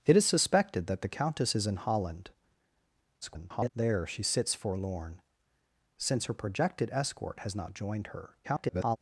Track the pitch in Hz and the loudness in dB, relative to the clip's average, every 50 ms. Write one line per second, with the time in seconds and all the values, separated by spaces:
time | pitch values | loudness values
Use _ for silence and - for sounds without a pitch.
0 | _ - 160 208 202 - - 160 - - - 190 196 - - 104 85 92 95 - | _ 8 8 8 8 6 4 4 4 6 4 4 4 2 -2 -2 0 0 -2 -2
1 | - 101 - - 139 160 151 - 127 - - 113 101 104 98 92 - 123 110 107 | -2 -6 -2 -2 -2 -2 0 0 0 0 2 0 0 0 -2 -2 0 0 2 2
2 | 92 85 82 85 95 - _ _ _ _ _ _ _ _ _ _ _ _ _ _ | 0 -2 -6 -8 -12 -18 _ _ _ _ _ _ _ _ _ _ _ _ _ _
3 | _ _ _ _ - - - 80 85 92 - - 120 123 _ 113 113 117 110 92 | _ _ _ _ -16 -12 -12 -12 -12 -6 -2 -2 -2 -2 _ 0 2 2 2 2
4 | 82 - - - 104 - - 127 117 - - - - 107 92 95 98 95 92 85 | 0 -2 -6 -4 -4 0 0 0 0 0 -4 -4 -2 -4 -2 -2 -2 -4 -4 -4
5 | 82 80 82 - _ _ _ _ _ _ _ _ _ _ _ _ _ _ _ _ | -6 -8 -10 -14 _ _ _ _ _ _ _ _ _ _ _ _ _ _ _ _
6 | - - 139 120 - - 113 - - 101 95 - 156 180 - - 120 107 - 135 | -2 0 0 0 0 -4 -6 -4 -6 -4 0 0 0 0 2 -2 -2 0 0 -2
7 | 139 - - - - 92 - - - 107 92 107 82 - 95 - 104 101 107 107 | -2 -2 -4 -6 -8 -8 -8 -8 -8 -6 -4 -4 -6 -6 -6 -6 -4 -4 -4 -4
8 | 101 - - - - - _ _ _ - 135 156 - 143 - - - 117 113 - | -6 -6 -10 -12 -14 -14 _ _ _ -2 -2 0 0 0 0 2 2 2 2 2